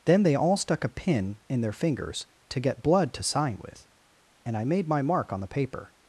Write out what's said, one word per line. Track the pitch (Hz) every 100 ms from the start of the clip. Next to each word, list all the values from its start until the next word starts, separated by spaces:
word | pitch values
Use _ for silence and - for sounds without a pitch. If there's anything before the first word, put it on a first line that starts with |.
Then | - 190
they | 190
all | 139 165 196
stuck | - 160
a | -
pin | - - 131 95 104 _
in | 131
their | 113
fingers | 101 165 123 - - - _ _
to | 135
get | 127 -
blood | 147 185 147
to | -
sign | - 147 151 92
with, | - - - _ _ _ _ _
and | 123 113
I |
made | 120 180 156
my | 147
mark | 139 180 -
on | -
the | 98
paper. | 143 131 - 101 _